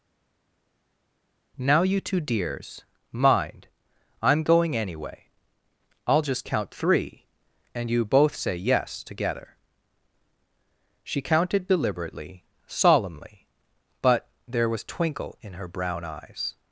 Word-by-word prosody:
Now 145 +6 +4
you 190 +1 +1
two 185 - -1
dears, 115 - -4 0.3
mind, - - +2 0.5
I'm 150 +2 +4
going 165 -3 +4
anyway. 90 -9 -6 0.8
I'll 155 - +4
just 135 -4 -3
count - - -2
three, - - 0 0.5
and 120 -1 -4
you 120 0 +2
both 140 +7 +4
say 90 - -2
'yes' 85 - -1
together." - - -6 1.5
She 140 - -3
counted 180 +6 +1
deliberately, 90 - -2 0.2
solemnly, 80 -6 +2 0.5
but 125 -2 +3 0.2
there 120 -2 +1
was 115 -2 -3
twinkle 165 -4 -4
in 105 -5 -13
her 90 +1 -8
brown 90 -1 -4
eyes. 80 -2 -7
120 Hz, 110 wpm, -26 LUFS, -, 1.5 s, Now